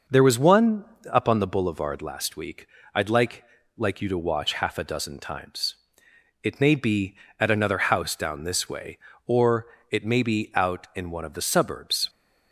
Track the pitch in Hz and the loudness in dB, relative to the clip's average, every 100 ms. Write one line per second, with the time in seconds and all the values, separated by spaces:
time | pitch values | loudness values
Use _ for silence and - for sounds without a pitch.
0 | _ 131 135 117 156 202 226 214 - _ | _ 6 6 6 6 6 4 0 -8 _
1 | - 120 - 110 95 98 90 80 73 71 | 0 0 2 2 2 0 -2 -4 -6 -6
2 | 78 67 - - 80 - - - - 101 | -10 -8 -10 -8 -14 -14 -20 -20 -6 -4
3 | 101 117 120 - _ _ _ - 107 - | 0 2 0 -4 _ _ _ -4 -4 -2
4 | 101 90 85 76 76 - 90 - 80 78 | -6 -4 -2 -2 -4 -4 -4 -4 -8 -8
5 | - 71 - 71 - - - - _ _ | -8 -12 -12 -12 -12 -8 -8 -8 _ _
6 | _ _ _ _ 110 - 143 151 120 104 | _ _ _ _ -6 2 2 4 2 0
7 | 95 _ - _ 107 107 101 95 - 98 | -2 _ -20 _ 0 2 2 0 2 0
8 | 82 - 80 73 82 90 - 71 - - | 0 -6 -6 -6 -4 -4 -6 -10 -12 -18
9 | - - - 120 120 113 - - _ 107 | -20 -16 -2 2 4 2 -4 -20 _ -4
10 | 104 123 120 107 - - 92 90 - - | 0 0 2 -2 0 0 0 -2 -10 -10
11 | 87 85 78 73 - 180 110 69 - - | -8 -8 -10 -8 -2 0 0 -6 -6 -4
12 | - _ _ _ _ | -4 _ _ _ _